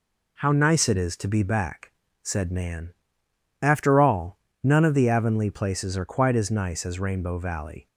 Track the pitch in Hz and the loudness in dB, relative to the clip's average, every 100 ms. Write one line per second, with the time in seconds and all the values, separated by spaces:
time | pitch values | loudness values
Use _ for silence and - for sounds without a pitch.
0 | _ _ _ _ 143 147 147 160 - 95 | _ _ _ _ 0 2 4 2 2 0
1 | 87 - 101 107 98 110 87 - - _ | -2 -4 -2 -2 0 -2 -4 -10 -20 _
2 | _ _ - 104 87 90 87 82 85 _ | _ _ -6 -4 -2 -4 -6 -8 -12 _
3 | _ _ _ _ _ _ 139 151 143 139 | _ _ _ _ _ _ 0 2 4 6
4 | 143 98 87 - _ _ 131 151 160 143 | 4 2 -6 -14 _ _ 2 4 4 4
5 | 120 117 113 110 107 - 101 92 98 95 | 4 2 2 0 -2 -2 -4 -4 -4 -4
6 | 90 - 131 120 98 107 92 85 92 87 | -6 0 2 2 0 -2 -2 -6 -8 -6
7 | 98 95 87 87 90 82 78 - _ | -4 -4 -4 -6 -6 -8 -10 -16 _